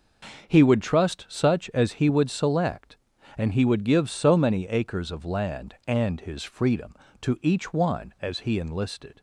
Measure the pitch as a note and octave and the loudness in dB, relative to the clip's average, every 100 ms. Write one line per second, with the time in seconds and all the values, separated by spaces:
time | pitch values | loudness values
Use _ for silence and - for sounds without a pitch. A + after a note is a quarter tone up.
0 | _ _ - - - E3 C3 A#2+ - D#3 | _ _ -20 -20 4 6 8 6 4 0
1 | F3+ - - - D3 F3+ - C3+ A#2 - | 0 -4 -14 0 0 0 -2 -2 -2 2
2 | D3 C#3+ C#3 - D3 D3+ E3 - _ _ | 2 2 0 0 -2 0 -2 -6 _ _
3 | _ _ - - A2 G2+ B2 A2+ G#2 D#3+ | _ _ -18 -4 -2 2 2 2 2 0
4 | C#3+ - D3 E3+ C3 G2 F#2 A2+ A2+ F#2+ | 0 2 4 4 4 0 -2 -4 -2 -6
5 | E2+ E2 E2+ F#2+ G2+ C2+ - - - A#2 | -6 -8 -6 -4 -4 -8 -14 -14 -4 -2
6 | A2 E2 - C#2+ - - B2+ G#2+ - - | -2 -4 -8 -12 -14 -2 0 0 -6 -20
7 | - _ - A#2+ D3+ F#3+ - D#3 E3+ A#2+ | -20 _ -6 -2 0 -2 -2 -2 -2 -4
8 | F#2 _ F#2+ F#2 A#2 G#2 D#2+ E2+ G#2 - | -10 _ -8 -6 -4 -4 -4 -6 -6 -8
9 | - - | -18 -20